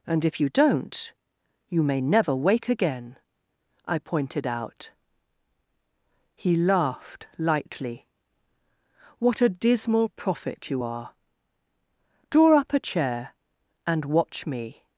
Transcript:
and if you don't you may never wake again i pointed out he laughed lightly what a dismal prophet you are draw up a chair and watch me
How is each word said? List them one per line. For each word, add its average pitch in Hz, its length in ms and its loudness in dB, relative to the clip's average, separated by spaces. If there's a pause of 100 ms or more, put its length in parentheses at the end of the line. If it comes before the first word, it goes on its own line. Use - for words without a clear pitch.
and 160 200 0
if 160 140 -2
you 143 100 2
don't - 640 0 (560)
you 165 140 0
may 139 180 0
never 156 340 2
wake 185 340 0
again 131 480 -4 (680)
i 165 140 -2
pointed 143 460 -4
out 120 460 -8 (1400)
he 175 200 0
laughed 170 720 -2 (100)
lightly 147 720 -4 (1120)
what 240 220 2
a 240 80 6
dismal 226 600 0
prophet - 600 -6
you 131 140 -2
are 117 340 -8 (1120)
draw 311 300 8
up - 140 -2
a 285 60 2
chair 127 560 -4 (500)
and 160 200 -2
watch 156 420 0
me 120 380 -8 (120)